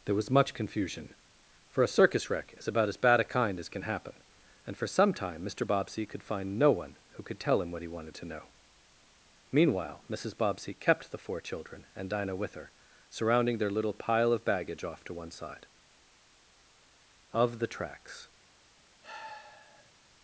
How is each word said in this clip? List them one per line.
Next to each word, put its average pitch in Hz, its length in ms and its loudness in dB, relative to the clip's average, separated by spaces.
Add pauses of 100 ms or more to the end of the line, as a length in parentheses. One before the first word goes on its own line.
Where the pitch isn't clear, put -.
There 101 100 2
was 104 160 0
much 135 240 4
confusion, 107 580 -4 (560)
for 131 140 2
a 117 100 2
circus - 380 6
wreck 87 260 -4
is - 100 -6
about 107 220 2
as 95 80 -6
bad 120 220 6
a 113 40 2
kind 107 360 0
as 85 100 -10
can 92 140 -6
happen, - 320 -6 (500)
and 101 100 -8
for - 120 -4
some 196 260 4
time 87 300 -6
Mister 104 200 -4
Bobbsey 104 440 0
could - 180 -12
find 98 340 -4
no 143 140 8
one 80 240 -2 (160)
who - 100 -14
could - 160 -10
tell 131 220 2
him 87 100 -4
what 85 120 -6
he 85 60 -8
wanted 82 260 -10
to - 120 -12
know. 78 200 -10 (1040)
Meanwhile 98 560 2
Missus 110 260 -6
Bobbsey 101 380 -2
kept - 400 0
the - 60 -8
four - 240 -6
children - 520 -10
and 98 140 -8
Dinah 98 280 -2
with 95 180 -6
her, 76 160 -14 (400)
surrounding 117 480 2
their 104 120 0
little 107 240 -2
pile 117 380 2
of 113 120 0
baggage 90 400 -2
off 82 200 -8
to 90 100 -10
one 85 180 -10
side - 340 -14 (1700)
of 117 240 2
The 113 80 0
tracks. - 640 -12 (1900)